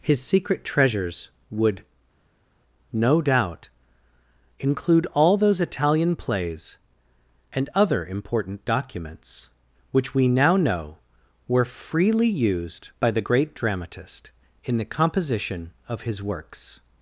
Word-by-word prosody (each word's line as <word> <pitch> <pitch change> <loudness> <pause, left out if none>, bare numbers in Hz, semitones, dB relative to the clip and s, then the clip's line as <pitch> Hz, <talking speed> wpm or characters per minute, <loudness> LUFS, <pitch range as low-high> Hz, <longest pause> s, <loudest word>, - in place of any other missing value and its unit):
His 150 -5 +2
secret 190 +5 +1
treasures 105 -11 +1 0.2
would, 110 -3 0 1.1
no 125 +9 +3
doubt, 125 - 0 0.9
include 165 +5 +2
all 160 +7 +5
those 205 -2 +3
Italian 160 +1 +1
plays 85 - -5 0.8
and 135 +1 -2
other 205 0 +3
important 100 +1 -5
documents 85 - -5 0.4
which 130 0 +1
we 130 -1 +4
now 140 +8 +5
know 85 - -1 0.5
were 125 0 +3
freely 195 - +1
used 100 - -2
by 120 - +3
the 110 0 0
great 135 +8 +1
dramatist 95 -7 -6 0.3
in 120 - -1
the 110 - -2
composition 125 - -1 0.2
of 115 -3 -6
his 105 -4 -5
works. 100 -9 -8
125 Hz, 115 wpm, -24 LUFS, 100-155 Hz, 1.1 s, all